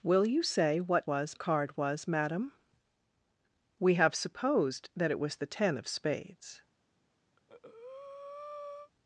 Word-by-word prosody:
Will 185 +4 +5
you 265 +9 +2
say 165 - +2
what 180 0 +1
was 145 0 -2
card 150 -2 -2
was, 145 +3 -3
madam?" 165 - -1 1.3
We 185 -1 +5
have 160 -3 +5
supposed 180 - -1
that 165 -4 +1
it - - -2
was 145 0 -3
the 145 - -6
ten 205 +7 0
of - - -12
spades. - - -5
165 Hz, 120 wpm, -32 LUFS, 150-185 Hz, 1.3 s, Will